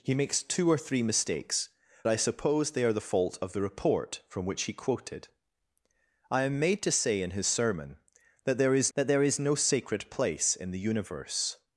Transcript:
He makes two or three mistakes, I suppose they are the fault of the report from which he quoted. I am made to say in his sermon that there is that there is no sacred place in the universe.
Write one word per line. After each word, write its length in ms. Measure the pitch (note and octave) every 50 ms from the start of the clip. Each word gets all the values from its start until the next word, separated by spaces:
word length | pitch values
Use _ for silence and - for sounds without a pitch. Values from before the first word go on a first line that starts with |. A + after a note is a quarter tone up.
| _
He 120 | - C3
makes 280 | C3+ C#3+ C#3 - - -
two 260 | - - - F3+ E3+
or 60 | D#3+
three 260 | C#3+ - - C3 B2+ A#2
mistakes, 640 | A2 G#2 - - - F2 D2 - - - - - - _ _ _ _ - - _
I 80 | A2+ A2
suppose 560 | A2 - - - - - D#3 D3 D3+ D3 -
they 120 | - B2+ B2
are 100 | A#2 G#2+
the 60 | G#2+
fault 380 | - - - F#2+ F2+ F2 - -
of 120 | - F#2+
the 100 | - G2+
report 600 | G2 G2 - - - E3+ A#2+ E2 B1+ - - - _
from 180 | _ - G2 F2+
which 180 | F#2+ F#2+ - -
he 100 | - -
quoted. 540 | - - - B2 A2+ - - - D#2 - - _ _ _ _ _ _ _ _ _ _ _ _ _ _ _ _ _ _ _ _
I 120 | - C3
am 180 | C3+ C#3 C#3+ C#3
made 220 | D3+ F3 G#3 G#3
to 100 | - F3+
say 300 | - - - B2+ G#2+ G2
in 100 | F#2 F2
his 140 | F#2 G#2 F#2
sermon 520 | - - - A#2 A2+ G2 D#2+ C#2+ C#2 C#2 - _ _ _ _ _ _ _ _ _
that 140 | C3+ B2+
there 160 | A#2 C3+ C3 C3
is 180 | C3+ B2+ - -
that 140 | - C3+
there 160 | C3 C#3+ C#3
is 160 | C#3+ C#3+ C3 -
no 160 | C#3+ C#3+ D3
sacred 540 | C#3+ - - D3 B2+ - - A2 G2+ - -
place 480 | - - C3 G2+ D#2 - - - -
in 140 | - F#2 F#2
the 100 | F2+ F#2
universe. 760 | F#2+ A2 A2 A2 F#2+ - F2 C#2+ C2 - - - - - - _ _ _ _